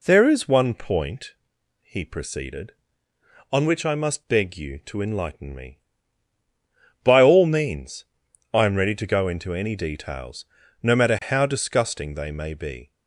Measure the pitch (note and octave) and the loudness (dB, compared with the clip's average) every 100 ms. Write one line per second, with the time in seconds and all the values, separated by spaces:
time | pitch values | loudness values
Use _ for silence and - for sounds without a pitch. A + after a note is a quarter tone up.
0 | - F#3+ C4 D4 - C3 B2+ A2+ - F2 | 6 6 6 4 4 2 2 -4 -2 -2
1 | D2 A2 - _ _ _ _ _ _ G2+ | -2 -8 -16 _ _ _ _ _ _ -10
2 | D#2+ - D2 D2 C2+ C2+ - _ _ _ | -8 -10 -8 -10 -8 -10 -14 _ _ _
3 | _ _ _ _ _ C#3 D#3 E3 D#3+ D3 | _ _ _ _ _ 0 2 0 -2 -2
4 | D3+ - _ A2+ F#2 F2 C#2+ C#2+ - G#2 | -4 -6 _ 0 0 -8 -10 -12 -8 -6
5 | G2+ G#2 E2 - C#2 C2+ C2 C2 _ _ | -4 -4 -6 -8 -14 -14 -16 -20 _ _
6 | _ _ _ _ _ _ _ _ _ _ | _ _ _ _ _ _ _ _ _ _
7 | B2 B2+ C3 F3+ E3+ D#3 D3 D2+ C2 - | 4 8 8 8 6 0 -2 -6 -12 -18
8 | - _ _ _ _ A2 G#2+ G2 F#2+ G#2 | -20 _ _ _ _ 2 2 2 0 -2
9 | G2+ G2 F#2+ E2+ F#2 F2 G#2+ G2+ E2 D2 | -2 -2 -2 -4 -6 -6 -6 -6 -6 -8
10 | - C2+ B1+ - - _ _ _ A#2 A#2+ | -10 -12 -12 -18 -20 _ _ _ 0 2
11 | A#2 A2 - C3+ C#3 C3+ - B2+ A#2 - | 2 0 -2 -2 0 -2 -2 -2 -2 -6
12 | D2+ D2 D2+ D2+ D#2 D#2 D2+ B1 A#1+ _ | -8 -8 -8 -8 -8 -8 -10 -10 -18 _